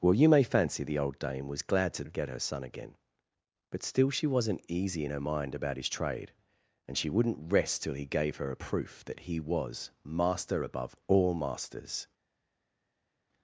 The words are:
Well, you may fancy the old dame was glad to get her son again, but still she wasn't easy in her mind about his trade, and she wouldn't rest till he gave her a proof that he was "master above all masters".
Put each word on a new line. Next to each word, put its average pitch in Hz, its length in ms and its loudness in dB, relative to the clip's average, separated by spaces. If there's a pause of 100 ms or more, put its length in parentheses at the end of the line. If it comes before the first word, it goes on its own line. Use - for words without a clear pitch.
Well, 90 140 6
you 139 120 8
may 151 140 8
fancy 104 420 2
the 73 140 -2
old 69 220 -2
dame 67 280 -4
was 71 140 -6
glad 92 320 0
to 71 120 -6
get 76 220 -4
her 62 120 -8
son 69 240 -6
again, 58 320 -12 (720)
but - 140 -6
still 135 260 2
she 139 160 -2
wasn't 120 420 0
easy 87 380 -2
in 69 60 -2
her 71 100 -4
mind 73 340 -2
about 69 220 -4
his 67 140 -6
trade, 65 420 -4 (560)
and 71 80 -8
she 78 140 -2
wouldn't 87 420 0
rest 92 320 2
till 76 100 -2
he 71 120 -6
gave 76 320 0
her 69 120 -2
a 64 60 -4
proof - 520 -4
that - 140 -10
he 82 200 -2
was 73 500 -4 (140)
"master 87 580 0
above 64 320 -6 (140)
all 92 260 6
masters". 67 720 -6 (1400)